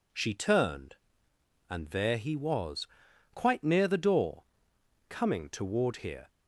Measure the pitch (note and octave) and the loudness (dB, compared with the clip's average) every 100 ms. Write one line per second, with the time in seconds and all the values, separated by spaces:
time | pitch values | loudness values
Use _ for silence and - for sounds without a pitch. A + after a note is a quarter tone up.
0 | _ - A#2 G2+ - G#3 G2+ C#2 C2+ - | _ -4 -4 -2 4 4 4 -2 -14 -20
1 | _ _ _ _ _ _ _ F2 D#2 G2 | _ _ _ _ _ _ _ -8 -4 -2
2 | G#2+ A#2 B2 D3+ D3+ C3+ E2+ C#2+ - - | 0 0 -2 -4 -2 -2 -4 -8 -12 -16
3 | - _ _ - B3 B3 D3+ F3 G3 F#3+ | -20 _ _ 0 0 2 2 4 4 2
4 | G3+ F3+ F2 - _ _ _ _ _ _ | 4 4 2 -4 _ _ _ _ _ _
5 | _ - A3+ G#2 D2 - F#2+ A2+ B2 A2 | _ -2 0 0 -4 -6 -2 0 0 -2
6 | F2+ C2+ - _ | -8 -8 -14 _